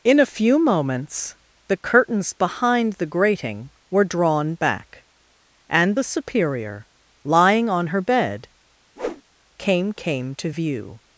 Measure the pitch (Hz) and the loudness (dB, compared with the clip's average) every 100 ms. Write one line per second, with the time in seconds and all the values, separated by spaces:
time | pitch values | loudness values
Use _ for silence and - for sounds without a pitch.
0 | 226 285 277 - 220 285 320 175 135 127 | 4 4 4 2 2 4 4 2 0 -4
1 | 151 - - - _ _ _ 190 - 240 | -6 -10 -10 -14 _ _ _ -6 4 4
2 | 247 214 175 - 180 - 247 240 226 196 | 4 -2 -4 -4 -4 0 0 2 0 -4
3 | 165 170 208 202 120 104 123 _ _ 190 | -4 0 0 0 -4 -10 -14 _ _ 0
4 | 196 175 170 151 151 165 151 104 - - | 2 2 2 2 -2 -2 -2 -2 -8 -20
5 | _ _ _ _ _ _ _ 160 180 208 | _ _ _ _ _ _ _ 0 2 0
6 | 262 330 - 240 160 131 107 104 - _ | -2 -6 -4 -2 -2 -4 -8 -12 -16 _
7 | _ _ 143 165 185 220 233 180 170 190 | _ _ 2 4 6 4 0 -2 -2 -2
8 | 185 254 139 104 - _ _ _ _ - | 0 0 0 -6 -12 _ _ _ _ -10
9 | - - _ _ _ - 202 180 196 208 | -10 -10 _ _ _ -8 -2 0 -2 -6
10 | 175 135 127 135 170 151 165 127 98 104 | -6 -6 -6 -8 -8 -6 -6 -6 -10 -18
11 | _ | _